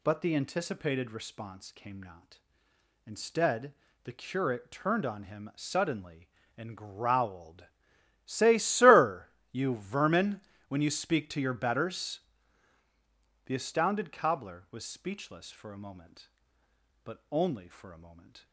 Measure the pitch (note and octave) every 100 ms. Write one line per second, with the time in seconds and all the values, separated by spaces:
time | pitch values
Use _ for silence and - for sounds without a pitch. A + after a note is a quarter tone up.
0 | D#3 D#3 F3+ D3+ C3 E3+ E3+ D#3 D#3 C3
1 | A#2 A2 - - G2+ F#2+ - - G#2 G2
2 | F#2 E2+ _ - _ _ _ _ _ _
3 | - G#2 - D#3 E3 A#2 C#3+ _ _ _
4 | - A#2 - F#3 D#3+ B2 - - F#3+ A3+
5 | C#3 G#2 G2 G#2 G#2 - - F3+ F#3+ A2
6 | F2+ E2 E2+ _ _ - A2+ G#2 G#2 G2
7 | A#2+ B2+ A2+ F#2 E2 F2+ - _ _ _
8 | _ _ - - A3+ A3+ - - B3 G#3+
9 | A#2 F2 - _ _ B2+ C3+ A2+ G2 C3
10 | D3+ E3+ G3+ G3 _ _ _ C#3 D3 C#3+
11 | - E3 D3+ D#3 C3 A2+ B2 A#2+ F3 F3+
12 | - - _ _ _ _ _ _ _ _
13 | _ _ _ _ - C3 - E3 F3 G#3
14 | E3 - D#3 E3 G2+ F2 F2+ A#2 - -
15 | F3+ G3+ - F2+ - - A2 G2+ G2+ F2+
16 | E2+ - - _ _ _ _ _ _ _
17 | - A2 _ D3+ F#3 A#2 F2 - G2 E2
18 | E2+ E2 G2 - _